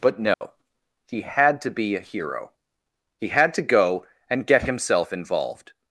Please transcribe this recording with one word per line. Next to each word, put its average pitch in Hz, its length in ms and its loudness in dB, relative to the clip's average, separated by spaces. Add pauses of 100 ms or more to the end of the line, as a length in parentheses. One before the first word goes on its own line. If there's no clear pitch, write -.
But 123 180 0
no 107 320 -2 (560)
he 113 140 -8
had 143 400 2
to 131 80 -6
be 104 260 -2
a 95 40 -4
hero. 73 500 -8 (680)
He 110 80 -6
had 156 280 2
to 180 60 -2
go 95 440 2 (240)
and 127 180 -4
get 131 160 6
himself 113 480 -2
involved. 85 640 -6 (160)